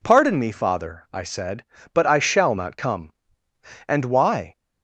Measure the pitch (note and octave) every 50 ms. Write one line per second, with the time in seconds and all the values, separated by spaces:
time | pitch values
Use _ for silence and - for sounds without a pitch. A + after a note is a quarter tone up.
0 | - - A3+ C4+ D4+ D4 G3+ C#3 A#2+ A2+ G#2 - A#2 F#2+ F#2 F2 E2 E2 E2+ E2+
1 | _ _ - F#2+ F2+ - - - F#2 F2+ G2+ A2+ _ _ _ - - - _ E3
2 | D#3+ C3+ D3 D3 - - - G3 F#3 C#3+ A2 F#2+ F2+ F2 - - - C3 G#2+ F2+
3 | D#2+ D#2 _ _ _ _ _ _ _ _ _ _ _ - - - - - D3 D3
4 | C3 B2 B2 B2+ D3+ G3+ A#3 A2+ E2+ E2 _ _ _ _ _ _